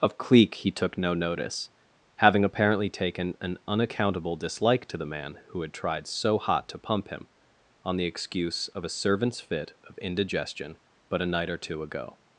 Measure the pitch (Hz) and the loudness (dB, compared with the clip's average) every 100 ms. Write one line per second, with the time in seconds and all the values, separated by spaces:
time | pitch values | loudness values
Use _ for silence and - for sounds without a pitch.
0 | - - - 123 101 - 98 - 92 - | 0 0 8 10 10 4 -4 0 -2 0
1 | 90 87 85 85 - - - _ _ _ | 0 2 0 -2 -4 -8 -12 _ _ _
2 | _ - 107 101 101 - 104 104 101 - | _ 6 6 8 2 4 2 4 0 -2
3 | 92 90 90 - 92 90 - 104 117 - | -4 -2 -6 -4 -6 -6 -2 -2 0 0
4 | 101 90 82 82 82 - 110 127 - 82 | 0 0 -4 -4 -6 0 2 2 -2 -8
5 | 78 76 71 73 - 90 80 - 90 78 | -6 -8 -10 -14 -10 -8 -8 -4 -4 -4
6 | 73 - 110 104 - 80 - 85 - 104 | -6 -2 0 0 2 0 -2 -14 -4 -4
7 | - - - _ _ _ _ _ 95 90 | -4 -12 -14 _ _ _ _ _ -4 -2
8 | 87 - - 92 85 - - 98 85 - | -2 -4 -8 -4 -4 -4 -8 -8 -8 -2
9 | 101 98 120 120 - 80 76 - - - | 0 2 0 -4 -6 -6 -6 -14 -20 -10
10 | 95 90 98 85 71 - 73 80 _ _ | -4 -2 -2 -2 -6 -10 -12 -14 _ _
11 | _ 90 90 87 85 85 - 78 78 73 | _ -2 0 -2 -2 -6 -6 -8 -6 -8
12 | 60 - _ | -10 -14 _